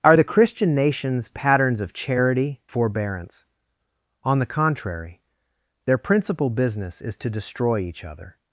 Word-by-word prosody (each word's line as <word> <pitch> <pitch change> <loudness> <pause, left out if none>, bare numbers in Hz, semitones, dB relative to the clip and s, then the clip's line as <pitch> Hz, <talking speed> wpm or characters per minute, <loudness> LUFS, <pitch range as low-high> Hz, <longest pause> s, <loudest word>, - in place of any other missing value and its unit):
Are 160 +1 +10
the 160 - +7
Christian 210 -4 +3
nations 135 -4 0
patterns 135 -5 +2
of 100 - -6
charity 130 +1 0
forbearance? 105 -7 -4 0.8
On 135 0 +2
the 125 - 0
contrary, 95 - -3 0.6
their 130 0 +3
principal 185 - +1
business 105 -7 -3
is 110 - -6
to 120 - -4
destroy 110 +2 -1
each 85 -3 -7
other. 75 -4 -16
125 Hz, 135 wpm, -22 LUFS, 105-140 Hz, 0.8 s, Are